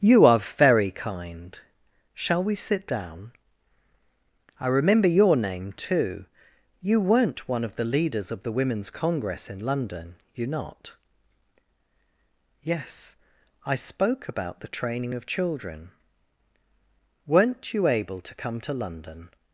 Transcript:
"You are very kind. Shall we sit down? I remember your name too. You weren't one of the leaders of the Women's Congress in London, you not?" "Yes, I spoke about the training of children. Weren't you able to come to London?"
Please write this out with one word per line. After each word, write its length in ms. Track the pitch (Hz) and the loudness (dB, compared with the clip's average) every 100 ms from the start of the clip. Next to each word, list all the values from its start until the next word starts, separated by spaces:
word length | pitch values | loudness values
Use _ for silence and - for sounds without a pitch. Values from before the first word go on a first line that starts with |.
"You 220 | 202 240 | 8 10
are 140 | 139 117 | 10 8
very 500 | - - 139 113 98 | 2 4 6 6 2
kind. 680 | - 113 92 85 85 87 - _ _ _ _ _ | -4 -8 -8 -10 -12 -16 -20 _ _ _ _ _
Shall 280 | - - 175 | -10 -2 0
we 120 | 190 | 0
sit 320 | 208 - 190 - | -4 -2 -2 -2
down? 460 | 117 90 80 110 _ _ _ _ _ _ _ _ _ _ _ _ _ | -6 -6 -14 -18 _ _ _ _ _ _ _ _ _ _ _ _ _
I 60 | |
remember 420 | 131 131 147 226 190 | 0 2 4 4 4
your 280 | 170 208 | 6 6
name 380 | 143 101 92 95 | 4 2 -4 -10
too. 520 | - - 180 107 90 95 _ _ _ _ _ | -10 -4 -2 -2 -6 -14 _ _ _ _ _
You 180 | 185 220 | -2 0
weren't 480 | 185 233 214 - - | 2 2 2 -4 -4
one 160 | 123 | -4
of 120 | 113 | -4
the 100 | - | -4
leaders 460 | 113 139 165 110 95 | -2 0 -2 -4 -6
of 100 | 110 | -8
the 100 | 120 | -6
Women's 380 | 113 131 110 101 | -2 -2 -4 -8
Congress 580 | - 165 165 107 85 - | -4 -2 -2 -4 -6 -10
in 120 | 95 | -8
London, 560 | 113 139 113 90 82 87 _ | -4 -4 -4 -8 -14 -20 _
you 140 | - 120 | -8 -6
not?" 460 | 151 92 - - - _ _ _ _ _ _ _ _ _ _ _ _ _ _ _ _ | -6 -8 -14 -20 -20 _ _ _ _ _ _ _ _ _ _ _ _ _ _ _ _
"Yes, 500 | 147 165 - - - _ _ _ _ _ | -6 -6 -6 -10 -10 _ _ _ _ _
I 120 | - | -4
spoke 520 | 135 - - 196 262 - | -2 -2 0 0 0 -6
about 340 | 131 90 - | -6 -6 -10
the 60 | - | -12
training 480 | - 120 120 123 | -6 -6 -4 -6
of 120 | 123 - | -8 -6
children. 680 | - 180 147 92 78 85 _ _ _ _ _ _ _ _ _ _ _ _ _ - | -4 -2 -4 -8 -12 -18 _ _ _ _ _ _ _ _ _ _ _ _ _ 2
Weren't 460 | 160 233 247 - | 4 4 0 -6
you 120 | 214 170 | 0 2
able 360 | 117 95 92 | 2 -2 -8
to 120 | - - | -10 -10
come 260 | 123 113 | -8 -6
to 120 | 131 | -6
London?" 540 | 135 101 82 80 80 82 _ _ | -6 -6 -8 -12 -16 -18 _ _